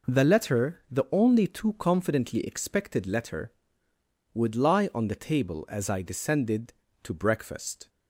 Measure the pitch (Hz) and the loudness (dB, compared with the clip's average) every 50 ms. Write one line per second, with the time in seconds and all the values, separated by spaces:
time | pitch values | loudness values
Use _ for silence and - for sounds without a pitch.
0 | _ - 123 131 135 151 196 226 - - 143 117 120 147 175 - _ _ 127 131 | _ 2 2 4 6 6 4 4 4 2 2 2 2 0 -4 -10 _ _ -2 -2
1 | - - - 190 226 254 247 233 202 175 - - - 220 208 - - 170 180 185 | -2 0 2 4 6 6 6 4 4 2 -2 -2 -4 -4 -4 0 0 2 2 2
2 | 180 - 143 139 120 - - 110 - - - - - - - 202 202 - - 120 | 0 0 0 0 -2 0 -2 -4 -4 -4 -8 -8 -10 -4 -4 -4 -4 -2 -4 -4
3 | 92 92 98 117 - - - 78 - 117 _ _ _ _ _ _ _ _ _ _ | -2 -2 -4 -4 -4 -4 -8 -8 -8 -10 _ _ _ _ _ _ _ _ _ _
4 | _ _ _ _ _ _ _ 113 113 113 110 117 135 156 180 202 208 185 - 117 | _ _ _ _ _ _ _ -2 -2 0 2 2 2 4 4 2 2 0 -2 -2
5 | 113 104 110 - - - 156 147 113 90 82 78 - - - 107 101 - 101 92 | -2 -2 -4 -6 -4 -2 -2 -2 -2 -2 -6 -10 -8 -8 -8 -6 -4 -2 -4 -4
6 | 90 87 101 - - - 156 147 127 110 110 110 117 - _ _ _ _ _ _ | -4 -8 -10 -8 -4 -2 0 0 0 0 -2 -4 -4 -10 _ _ _ _ _ _
7 | - - 92 80 90 107 110 - - - - - - - - _ - _ _ _ | -10 -10 -8 -2 0 0 0 0 -4 -14 -12 -10 -10 -12 -12 _ -18 _ _ _
8 | _ | _